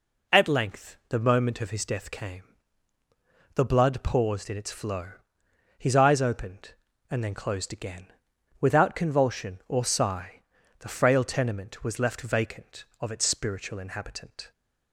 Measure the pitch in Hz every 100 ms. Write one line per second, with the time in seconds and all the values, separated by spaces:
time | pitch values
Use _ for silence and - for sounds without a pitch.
0 | _ _ _ 190 190 139 107 - - -
1 | _ 120 123 123 123 113 107 107 - 101
2 | - - 101 92 _ _ _ _ _ _
3 | _ _ _ _ _ - 123 127 131 127
4 | - 131 110 101 - 101 - - 110 95
5 | 87 - _ _ _ _ _ _ 139 135
6 | 139 143 127 113 95 95 - _ _ _
7 | _ 127 110 98 - 98 - - 98 90
8 | 92 _ _ _ _ _ 135 151 - -
9 | 170 139 131 - 104 95 _ 131 123 -
10 | 110 92 85 - _ _ _ _ 104 -
11 | 127 135 120 - 123 101 95 - 120 110
12 | 120 - 113 113 110 - - - - _
13 | 113 110 - - 113 95 - 101 92 104
14 | - - - - - _ _ _ _